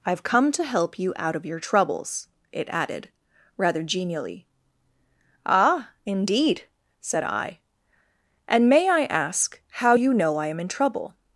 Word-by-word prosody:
"I've 180 0 -2
come 250 +5 +3
to 345 +4 -1
help 170 - -2
you 185 0 -2
out 160 0 -3
of 160 - -7
your 165 +1 -7
troubles," 195 +2 -1 0.2
it - - -6
added, - - -5 0.5
rather 170 -4 0
genially. 170 -1 -5 1.0
"Ah? 340 -7 +3
Indeed!" 210 - 0 0.4
said - - -2
I. - - -5 0.9
"And 235 +1 +5
may 315 +7 +6
I 335 -5 +4
ask - - 0
how 240 0 +3
you 250 +2 +4
know 160 -7 +2
I 155 0 -3
am 160 +2 -6
in 175 - -6
trouble?" 280 - -3
200 Hz, 150 wpm, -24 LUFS, 170-280 Hz, 1.0 s, may